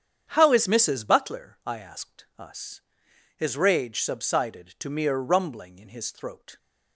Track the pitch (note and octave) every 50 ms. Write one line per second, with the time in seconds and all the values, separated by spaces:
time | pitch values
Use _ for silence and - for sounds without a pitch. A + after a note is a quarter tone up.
0 | _ _ _ _ _ _ - D#4 D#4+ D4+ C4 A3+ - F3+ G#3 A#3 - - C#3 A#2+
1 | A2 G#2 G3+ C#4+ - - B2+ F#2 C#2 - - _ _ A#2+ A#2 A2 G2 F2+ E2+ -
2 | - _ _ - - _ _ - F#2 D#2 - - - - - - _ _ _ _
3 | _ _ _ _ _ _ _ _ E3 C#3+ A#2+ C#3 F3 G3+ F#3 D3+ B2+ A#2 G#2 -
4 | - - C3 A#2 - - - D3+ B2+ A#2 G2 F#2 F2+ - - _ - C#3+ C#3+ D3+
5 | D#3 D3 C3+ C3 C3 B2+ F3 F#3+ F#3+ D#3+ A#2 G#2+ F#2 F2+ F2+ F2+ G#2+ G2+ A2 A#2+
6 | A2 - - - - A#2 F2 _ _ - - _ _ _ _ _ _ _ _